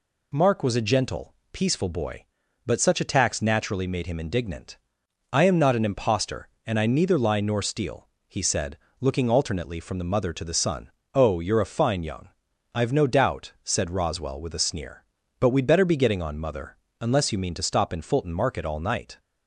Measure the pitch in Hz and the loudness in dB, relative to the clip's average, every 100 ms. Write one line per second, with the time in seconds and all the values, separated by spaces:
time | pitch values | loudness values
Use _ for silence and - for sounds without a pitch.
0 | _ _ _ 139 190 185 135 117 107 131 | _ _ _ 2 2 4 0 0 2 2
1 | 131 85 - _ _ - 185 - 92 85 | 2 -6 -10 _ _ -4 -2 -2 -4 -4
2 | 67 58 _ _ _ _ - 117 - 175 | -6 -8 _ _ _ _ -2 2 2 2
3 | - 139 113 - 107 110 - 95 92 90 | 2 4 4 2 2 2 0 -4 -2 -4
4 | 85 82 80 120 113 69 - - _ _ | -4 -6 -2 -2 -2 -10 -12 -20 _ _
5 | _ _ _ 135 185 175 139 120 110 95 | _ _ _ 2 4 6 4 4 0 -2
6 | - 104 - 62 - _ - 110 110 135 | 0 0 -2 -10 -14 _ -2 0 2 2
7 | 180 165 110 104 104 107 - - 85 57 | 2 2 2 2 0 -2 -2 -4 -6 -6
8 | _ _ _ 104 87 87 73 - _ _ | _ _ _ -4 -2 -2 -4 -10 _ _
9 | 127 135 123 123 139 95 73 85 - 92 | -2 0 2 2 2 -4 -4 -8 -6 -6
10 | 87 104 90 82 82 82 - 69 62 _ | -2 -2 -2 -6 -6 -4 -2 -6 -12 _
11 | _ 135 123 87 87 110 98 - 139 98 | _ 4 4 4 0 0 0 0 0 0
12 | 78 64 82 _ _ _ _ 120 117 143 | -6 -10 -18 _ _ _ _ -4 0 2
13 | 143 135 113 67 - _ - - 90 92 | 4 4 2 0 -12 _ -4 -2 -2 -2
14 | 85 80 71 67 82 80 - 82 64 - | -2 -2 -8 -8 -10 -4 -4 -4 -12 -16
15 | _ _ _ _ 127 135 127 170 185 151 | _ _ _ _ 2 2 4 4 4 4
16 | 123 98 80 73 80 73 69 _ _ _ | 2 2 -2 -4 -6 -6 -12 _ _ _
17 | 117 135 143 98 90 87 95 117 101 85 | 0 2 2 -2 -4 -4 -2 -2 -2 -4
18 | - 139 90 82 127 - 80 76 87 110 | -2 -2 -2 -4 -2 -4 -6 -4 -4 -4
19 | - - _ _ | -8 -20 _ _